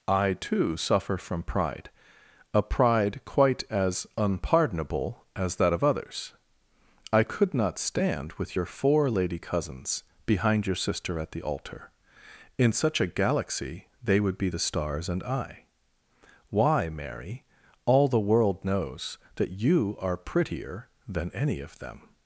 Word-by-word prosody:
I, 95 0 +3
too, - - -1
suffer - - +1
from 85 -2 -6
pride; - - -3 0.6
a - - +6
pride 115 -1 +2
quite 135 0 +3
as 95 -3 0
unpardonable 100 - 0
as 90 -2 -2
that 90 -2 +4
of 85 - -1
others: - - 0 0.8
I 110 0 +7
could 195 - 0
not 110 - 0
stand - - -1
with - - -6
your 90 - 0
four 140 - +3
lady 90 -5 -1
cousins 65 -5 -3 0.2
behind 110 -1 +2
your 95 - 0
sister 85 -1 -2
at 80 - -6
the 85 - -7
altar. 75 -2 -8 0.7
In 120 -3 +6
such 155 +6 +2
a 95 - +2
galaxy - - -1 0.2
they 100 -3 +4
would 95 -2 0
be 95 -2 0
the 85 -2 -4
stars 75 +2 -1
and 90 +1 -2
I" 130 0 -5 0.9
"Why, 80 - +3
Mary, 80 - -10 0.4
all 135 +3 +7
the 125 -4 +3
world 105 -3 +3
knows 95 -2 -3 0.2
that - - 0
you 105 - +2
are 90 -2 -2
prettier 170 - -3 0.2
than - - -4
any - - -2
of 70 - -13
them!" - - -14
100 Hz, 145 wpm, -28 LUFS, 90-120 Hz, 0.9 s, I